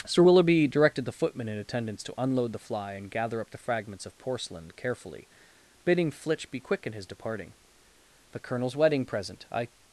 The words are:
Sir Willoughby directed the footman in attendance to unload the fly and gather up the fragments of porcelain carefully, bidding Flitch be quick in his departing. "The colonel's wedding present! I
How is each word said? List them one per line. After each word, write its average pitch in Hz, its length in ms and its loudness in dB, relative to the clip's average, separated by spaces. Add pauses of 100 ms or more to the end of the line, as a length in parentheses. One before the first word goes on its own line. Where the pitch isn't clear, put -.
Sir - 200 4
Willoughby 170 480 8
directed 143 360 4
the 120 80 -6
footman 127 360 -4
in 107 100 -6
attendance 107 460 -6
to - 160 -8
unload 127 320 0
the 104 60 -10
fly 101 340 -6
and 98 180 -12
gather 113 300 -2
up 101 100 -10
the 113 60 -16
fragments 107 480 -6
of - 120 -16
porcelain 90 600 -8
carefully, 117 500 -8 (560)
bidding 175 260 2
Flitch - 400 -4
be 127 120 -10
quick - 260 -6
in 110 60 -8
his 101 140 -12
departing. 101 460 -10 (800)
"The - 80 -12
colonel's 127 380 -4
wedding 147 280 4
present! 95 460 -8
I 120 160 -2 (260)